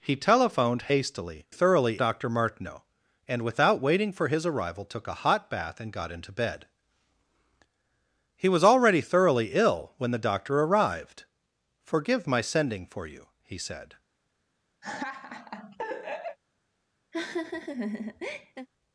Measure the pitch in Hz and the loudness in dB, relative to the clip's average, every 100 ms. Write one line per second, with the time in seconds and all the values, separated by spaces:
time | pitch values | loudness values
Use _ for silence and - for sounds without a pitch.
0 | - 139 - 240 240 - 120 123 - 143 | -2 0 4 6 4 2 2 0 2 0
1 | 127 - 85 78 - - 180 175 120 107 | 0 -8 -10 -12 -18 2 4 6 4 2
2 | 117 - 127 117 113 - - - _ _ | 0 0 -2 0 0 -2 -12 -12 _ _
3 | _ _ - 123 117 - 160 214 135 180 | _ _ -6 -4 -2 2 2 4 2 0
4 | 208 - 147 156 165 135 87 87 98 113 | 0 -2 -2 0 -2 -2 -4 -6 -10 -10
5 | 101 90 147 202 - 95 82 - 113 101 | -8 -2 2 2 0 -8 -8 -10 -10 -8
6 | 82 87 - 101 113 76 - _ _ _ | -8 -10 -10 -4 -4 -4 -16 _ _ _
7 | _ _ _ _ _ _ _ _ _ _ | _ _ _ _ _ _ _ _ _ _
8 | _ _ _ _ 185 175 190 254 233 175 | _ _ _ _ 2 6 6 8 6 4
9 | - 180 185 123 113 160 214 87 85 _ | 2 4 4 4 2 2 2 2 -6 _
10 | 120 120 110 98 - 143 156 208 151 85 | -2 0 0 -2 0 0 2 2 2 -2
11 | - - - _ _ _ _ _ - 160 | -10 -20 -20 _ _ _ _ _ -4 -2
12 | 143 254 160 123 110 160 147 101 90 - | 0 -2 2 0 2 0 0 -4 -8 -10
13 | 80 65 - _ _ 92 - 78 - - | -12 -14 -20 _ _ -12 -10 -12 -14 -20
14 | _ _ _ _ _ _ _ _ - - | _ _ _ _ _ _ _ _ -12 -10
15 | 269 269 - 233 - 208 - - 440 - | -10 -12 -16 -18 -16 -18 -18 -10 -8 -8
16 | - - - - _ _ _ _ _ _ | -8 -10 -10 -14 _ _ _ _ _ _
17 | _ 330 339 349 320 330 320 269 208 214 | _ -10 -6 -8 -8 -10 -10 -8 -6 -6
18 | 214 - 427 587 _ - 262 _ _ | -10 -10 -10 -10 _ -18 -20 _ _